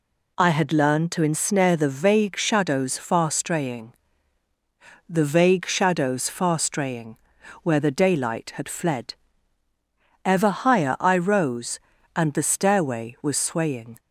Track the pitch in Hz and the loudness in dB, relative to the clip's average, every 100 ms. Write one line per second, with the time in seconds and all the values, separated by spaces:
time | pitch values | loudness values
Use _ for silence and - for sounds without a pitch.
0 | _ _ _ - 175 156 151 156 147 151 | _ _ _ 0 2 2 0 2 4 2
1 | 165 - 151 156 - 196 180 170 147 135 | 0 0 -2 0 0 2 2 2 0 0
2 | 190 214 208 - - 214 180 135 131 - | 2 2 0 -4 -2 0 0 -2 -2 -6
3 | - 180 156 - - 165 135 120 113 _ | -2 0 0 -2 -2 -4 -4 -8 -14 _
4 | _ _ _ _ _ _ _ _ - - | _ _ _ _ _ _ _ _ -20 -20
5 | - 165 147 170 180 185 - - 190 165 | -6 -2 2 4 4 4 -2 0 0 2
6 | 135 127 - - 180 160 - - 135 120 | -2 -2 -6 -2 -2 0 -2 -4 -6 -8
7 | 113 113 _ _ - - 175 151 147 135 | -12 -20 _ _ -20 -6 2 4 2 2
8 | 190 165 120 113 - - - - 175 131 | 2 2 -2 -6 -10 -12 -10 -4 -2 -2
9 | 110 - _ _ _ _ _ _ _ _ | -8 -20 _ _ _ _ _ _ _ _
10 | _ _ 185 185 208 180 262 233 139 - | _ _ 0 2 2 2 2 2 2 0
11 | - 185 175 208 147 120 120 - _ _ | 2 2 2 0 0 -4 -8 -12 _ _
12 | _ - 160 147 147 - 196 202 147 117 | _ -2 -2 0 -2 0 2 2 0 -4
13 | 113 120 151 135 - 175 160 123 113 113 | -10 -6 -4 -2 -4 -2 -2 -4 -12 -20
14 | _ | _